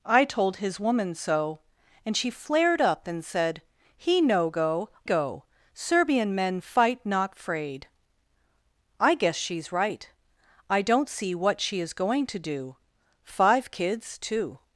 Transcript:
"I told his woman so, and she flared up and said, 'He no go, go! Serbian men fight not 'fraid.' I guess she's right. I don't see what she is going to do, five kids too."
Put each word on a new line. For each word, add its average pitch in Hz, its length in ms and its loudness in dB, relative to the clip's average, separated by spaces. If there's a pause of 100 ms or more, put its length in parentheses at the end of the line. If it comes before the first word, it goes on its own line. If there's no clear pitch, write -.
"I 247 200 6
told 190 320 0
his 196 220 -6
woman 208 340 0
so, 156 460 -2 (460)
and 220 120 -4
she 247 140 -2
flared 330 500 0
up 185 260 0
and 170 160 -8
said, 165 380 -2 (340)
'He 359 240 0
no 196 300 4
go, 160 400 -2 (140)
go! 147 420 -2 (300)
Serbian 269 600 2
men 185 260 -2
fight 247 440 2
not 190 300 -2
'fraid.' 151 540 -8 (1080)
I 285 160 4
guess 175 220 2
she's 170 360 -6
right. 185 360 -2 (640)
I 196 100 4
don't 240 280 2
see 185 260 -6
what 196 260 0
she 190 200 -4
is 165 120 -6
going 247 340 -2
to 202 120 -10
do, 139 380 -8 (460)
five 220 480 2
kids 196 460 -4
too." 185 420 -6 (160)